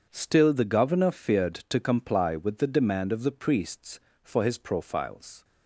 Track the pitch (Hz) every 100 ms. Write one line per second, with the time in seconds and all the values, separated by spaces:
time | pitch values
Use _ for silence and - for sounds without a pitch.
0 | _ - - 160 156 139 107 107 131 180
1 | 185 - - 101 90 82 - 123 - 120
2 | - 101 85 80 98 104 143 139 113 95
3 | 95 110 131 - - 127 85 - - -
4 | _ _ - 120 107 117 - 92 - 80
5 | 64 50 - - _ _